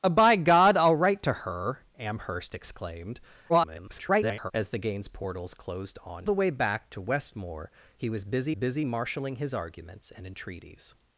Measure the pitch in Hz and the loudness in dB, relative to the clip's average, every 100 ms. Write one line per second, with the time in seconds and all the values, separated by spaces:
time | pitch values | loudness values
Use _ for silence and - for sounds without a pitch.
0 | 190 170 226 214 160 170 190 180 165 156 | 4 8 8 8 6 8 8 8 6 6
1 | 190 101 - 117 95 87 98 143 _ - | 4 2 0 -2 -4 -4 -4 -6 _ -10
2 | 107 107 - 90 - 90 - - 87 85 | -6 -6 -6 -6 -8 -10 -10 -10 -10 -10
3 | 90 123 - - - 170 160 80 95 - | -10 -12 -16 -20 2 4 4 -4 -14 -12
4 | - 202 110 104 - 110 104 113 107 101 | 0 2 2 -2 -4 -2 -2 -4 -4 -4
5 | 98 - 98 90 87 - - 90 98 - | -8 -8 -6 -6 -8 -10 -8 -8 -8 -12
6 | 92 87 92 196 190 127 113 107 _ - | -14 -6 -2 2 0 2 0 0 _ -10
7 | 95 139 - 110 90 78 80 _ - _ | -2 -2 -2 -8 -8 -8 -12 _ -20 _
8 | 117 110 98 127 139 123 123 131 143 117 | -4 -4 -2 -4 -2 -2 -2 -2 -2 -2
9 | 123 147 135 120 143 120 82 85 85 - | -4 -4 -6 -4 -4 -4 -6 -10 -16 -12
10 | - - 92 95 - 87 - 82 - - | -12 -12 -12 -12 -12 -12 -14 -14 -14 -14
11 | _ | _